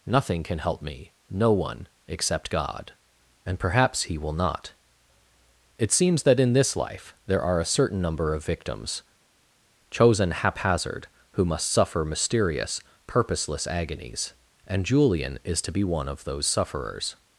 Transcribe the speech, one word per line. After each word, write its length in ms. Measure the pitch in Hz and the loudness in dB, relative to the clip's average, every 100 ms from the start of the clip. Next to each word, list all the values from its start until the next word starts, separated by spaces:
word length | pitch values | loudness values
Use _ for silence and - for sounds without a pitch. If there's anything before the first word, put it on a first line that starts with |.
Nothing 360 | - 127 - 87 | 0 0 0 -4
can 180 | 78 85 | -4 -4
help 220 | 87 - | -4 -4
me 300 | 73 67 - _ _ | -8 -12 -18 _ _
no 200 | 95 113 | 0 2
one 340 | 101 71 - - _ - | 2 0 -8 -16 _ -12
except 420 | 90 - 80 - | -6 -2 -4 -2
God. 440 | 82 73 50 - _ _ _ _ _ - | -4 -2 -8 -14 _ _ _ _ _ -8
And 140 | 92 | -4
perhaps 440 | 92 110 127 - | 0 2 2 0
He 140 | - 80 | -4 -4
will 140 | 78 | -4
not. 420 | 78 87 71 - _ _ _ _ _ _ _ _ _ _ - | 0 -2 -2 -10 _ _ _ _ _ _ _ _ _ _ -4
It 140 | 110 | 0
seems 320 | - 180 165 | 4 4 4
that 160 | 143 127 | 6 6
in 140 | 123 | 6
this 220 | 127 135 - | 4 2 0
life 380 | 64 98 - _ - | -4 -8 -18 _ 0
there 140 | 95 | 0
are 180 | 87 90 | 2 2
a 120 | 85 | 2
certain 300 | - 135 98 | 2 2 2
number 320 | 87 80 80 | 0 0 0
of 100 | 78 | -2
victims, 600 | - 82 - 52 55 - _ _ _ _ _ _ _ _ _ | -2 -4 -4 -8 -8 -10 _ _ _ _ _ _ _ _ _
chosen 400 | - 120 107 90 | 6 6 6 2
haphazard, 760 | 80 101 - 98 87 - - - _ _ | 2 -2 0 0 0 -2 -8 -12 _ _
who 120 | - | 0
must 260 | 87 78 - | 0 0 0
suffer 320 | - 95 85 | 2 2 0
mysterious, 800 | 78 76 - 117 95 69 53 - - _ - | -4 -4 -2 0 0 0 -4 -8 -12 _ -2
purposeless 580 | 123 117 - - 73 | 0 0 -2 -4 -4
agonies. 680 | - 87 78 73 62 - - _ _ _ - | -4 -4 -4 -6 -10 -8 -10 _ _ _ -4
And 180 | 95 | -2
Julian 540 | 90 139 143 85 65 62 | 2 4 4 2 -2 -6
is 160 | - 82 | -4 -4
to 100 | - | -2
be 140 | 85 | -2
one 240 | 98 80 69 | 0 -2 -4
of 160 | 69 | -6
those 220 | - 71 - | -6 -4 -2
sufferers. 680 | - 92 71 57 50 - - _ | 0 -2 -4 -8 -8 -10 -12 _